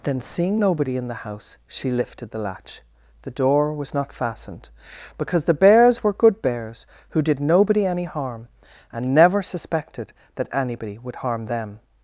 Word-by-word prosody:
Then 135 -3 -3
seeing 180 - +2
nobody 155 -11 0
in 125 -1 -4
the 120 -1 -9
house 105 -1 -9
she 130 - -3
lifted 120 -2 -5
the 110 - -7
latch. 100 -3 -8 0.4
The - - -9
door 145 +4 +2
was 145 -2 -5
not 140 -1 -3
fastened, 115 - -7 0.5
because 170 -3 -1
the 170 - +3
Bears 230 +9 +7
were 210 -1 +2
good 220 0 +4
Bears, 115 -2 -4 0.2
who 160 - 0
did 150 -2 0
nobody 195 +8 +3
any 175 -1 -2
harm, 130 -8 -7 0.5
and 125 +3 -3
never 175 +7 +6
suspected 165 -4 -3 0.2
that - - -4
anybody 120 -5 -4
would 125 0 -10
harm 115 -3 -4
them. 110 -3 -6
140 Hz, 170 wpm, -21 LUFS, 120-175 Hz, 0.5 s, Bears